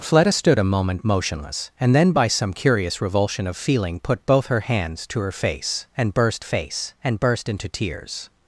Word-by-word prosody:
Fleda 160 +5 +5
stood 165 - +4
a 105 - +3
moment 95 -1 -1
motionless, 90 -8 -2
and 125 0 +4
then 170 +6 +6
by 120 - +4
some 100 -2 0
curious 95 -4 +1
revulsion 100 -1 -1
of 90 0 -6
feeling 95 - -1
put 125 - -3
both 135 -2 +4
her 120 -3 0
hands 95 -8 -3
to 115 - -3
her 95 -2 -4
face - - -3
and 105 -6 -1
burst 115 -3 +1
face - - -4
and 110 - -2
burst 120 -2 0
into 100 -5 -5
tears. - - -7
105 Hz, 190 wpm, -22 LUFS, 95-125 Hz, -, then